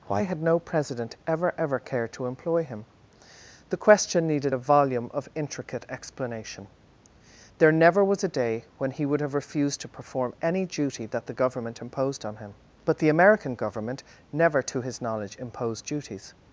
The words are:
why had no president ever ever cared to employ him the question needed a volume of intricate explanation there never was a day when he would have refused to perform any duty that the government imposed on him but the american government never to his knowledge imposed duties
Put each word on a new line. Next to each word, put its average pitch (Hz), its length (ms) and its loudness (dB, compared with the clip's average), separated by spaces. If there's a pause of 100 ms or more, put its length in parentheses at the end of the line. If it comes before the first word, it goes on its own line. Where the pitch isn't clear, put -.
why 202 160 0
had 175 180 -4
no 165 180 2
president 135 560 -4 (120)
ever 165 300 0
ever 139 220 -2
cared 117 340 -4
to 131 120 -8
employ 165 380 -2
him 127 220 -10 (840)
the 180 80 -2
question 180 500 4
needed 143 280 0
a 131 40 -2
volume 127 560 2
of 135 220 -6
intricate - 540 -8
explanation 117 800 -10 (880)
there 156 140 8
never 170 320 6
was 196 180 0
a 190 60 -2
day 117 360 -2 (120)
when 131 160 -4
he 147 120 -4
would 143 160 2
have 143 140 -4
refused 143 460 -2
to - 80 -12
perform 127 520 -6
any 180 240 0
duty 139 420 -4
that 117 200 -4
the 127 60 -8
government 120 480 -2
imposed 135 440 -4
on 107 120 -8
him 107 180 -14 (300)
but 165 140 0
the 156 100 4
american 170 460 6
government 113 480 -6 (280)
never 151 320 2
to - 180 -4
his 120 200 -8
knowledge 110 360 -4
imposed 117 480 -6
duties 131 500 -10 (180)